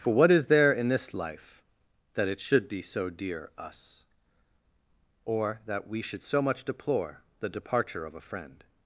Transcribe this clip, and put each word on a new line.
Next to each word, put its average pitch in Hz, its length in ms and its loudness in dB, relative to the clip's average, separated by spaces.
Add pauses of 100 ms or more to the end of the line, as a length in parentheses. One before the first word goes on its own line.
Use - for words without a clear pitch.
For 117 140 0
what 160 160 8
is 170 160 4
there 147 260 6
in 117 140 0
this 127 260 -2
life, 82 480 -10 (540)
that 104 120 0
it 95 120 -4
should 113 280 2
be 98 140 -8
so 92 300 -6
dear 87 440 -8
us? - 520 -16 (1160)
or 110 420 -2
that 101 200 -6
we 110 140 -6
should - 220 -8
so 143 180 2
much 139 240 -2
deplore 107 560 -4 (180)
the 104 100 -4
departure 101 540 -2
of 78 120 -12
a 78 60 -12
friend? 76 420 -14 (220)